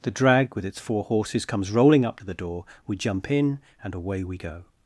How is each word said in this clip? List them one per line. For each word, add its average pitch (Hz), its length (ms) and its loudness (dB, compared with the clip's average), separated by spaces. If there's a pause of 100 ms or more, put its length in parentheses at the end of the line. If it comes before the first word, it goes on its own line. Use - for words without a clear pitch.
The 123 80 -2
drag 131 440 4
with 95 100 -6
its 98 140 -10
four 104 240 -2
horses 107 420 0
comes 98 240 -4
rolling 127 360 6
up 110 140 -8
to 101 60 -20
the 92 100 -10
door, 87 300 -10 (220)
we 107 80 -4
jump 98 360 -4
in, 143 280 0 (240)
and 92 120 -8
away 92 280 -6
we 92 140 -8
go. 85 280 -12 (220)